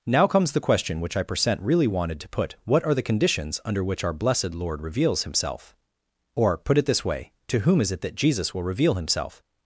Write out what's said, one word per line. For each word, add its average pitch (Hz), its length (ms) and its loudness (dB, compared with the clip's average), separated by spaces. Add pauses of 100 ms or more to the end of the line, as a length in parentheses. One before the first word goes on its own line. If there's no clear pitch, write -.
Now 131 180 6
comes 190 280 2
the - 140 0
question 92 320 2
which 85 160 -4
I 98 60 2
percent 101 400 0
really 147 240 2
wanted 87 360 -2
to - 80 -14
put, - 260 -4 (100)
What 135 200 2
are 151 100 2
the 127 80 -2
conditions 104 600 0
under 98 200 -2
which 92 200 -2
our 85 100 0
blessed 95 420 -2
Lord 85 260 -4
reveals 95 440 -2
Himself? - 500 -6 (580)
Or, 104 240 2
put 143 220 2
it 143 80 0
this - 180 0
way, 73 280 -4 (160)
To 123 100 0
whom 160 200 4
is 95 120 0
it 92 100 -6
that - 140 -6
Jesus 123 360 0
will 90 120 -4
reveal 107 320 0
Himself 80 480 -4 (220)